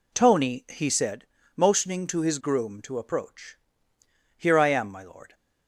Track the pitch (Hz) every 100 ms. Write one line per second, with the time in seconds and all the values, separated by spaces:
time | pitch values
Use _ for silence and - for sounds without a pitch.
0 | _ - 247 185 131 123 _ - 147 -
1 | 117 98 _ _ _ - 185 202 185 180
2 | 180 170 160 147 143 135 113 101 - 127
3 | 110 160 - - - - _ _ _ _
4 | _ _ _ _ 170 160 147 135 107 95
5 | 92 87 - _ _ _